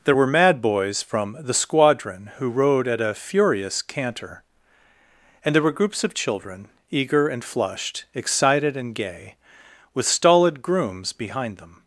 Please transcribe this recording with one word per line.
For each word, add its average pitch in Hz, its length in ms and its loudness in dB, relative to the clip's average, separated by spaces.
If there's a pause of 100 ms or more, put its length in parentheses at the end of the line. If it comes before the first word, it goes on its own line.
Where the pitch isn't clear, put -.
There 147 120 4
were 135 240 2
mad 175 240 4
boys 101 400 0
from 107 360 -4
the 131 140 -8
Squadron 113 840 2
who 131 100 -4
rode 131 400 2
at 117 140 -2
a 107 120 -2
furious 127 680 0
canter, 117 640 -10 (1000)
and 151 100 0
there 156 80 6
were 151 140 2
groups 202 280 -2
of 226 100 -4
children, 98 540 -6 (220)
eager 147 380 2
and 123 160 -6
flushed, - 640 -4 (100)
excited 139 640 0
and 120 180 -8
gay, 98 400 -10 (600)
with 127 100 -2
stolid 170 560 4
grooms 107 500 -4
behind 113 460 -8
them. 82 180 -20 (100)